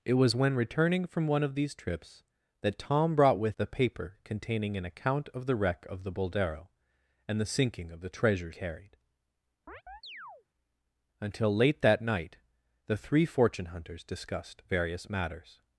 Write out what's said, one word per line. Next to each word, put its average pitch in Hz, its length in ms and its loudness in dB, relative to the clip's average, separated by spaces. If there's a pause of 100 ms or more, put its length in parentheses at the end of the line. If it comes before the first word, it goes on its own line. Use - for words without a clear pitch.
It 117 120 0
was 127 200 6
when 135 200 2
returning 165 500 2
from 165 220 -2
one 147 160 2
of 139 100 -2
these 143 220 -2
trips - 480 -8 (380)
that 101 180 0
Tom 156 360 2
brought 139 220 8
with 107 200 -2
the 104 100 -2
paper - 580 -2
containing 107 520 -4
an 90 80 -4
account 135 500 -4
of 127 100 -8
the 131 100 2
wreck 95 360 0
of 95 140 -10
the 98 60 -4
Boldero 87 600 -2 (580)
and 107 100 0
the 107 60 2
sinking 101 460 -2
of 85 100 -16
the 92 80 -10
treasure 87 420 2
carried. 92 460 -10 (2250)
Until 104 340 0
late 127 280 2
that 107 200 4
night 107 360 -4 (480)
the 107 120 0
three 156 260 2
fortune 113 420 2
hunters 85 380 -12
discussed - 640 -8
various 87 400 -2
matters. 85 540 -6 (160)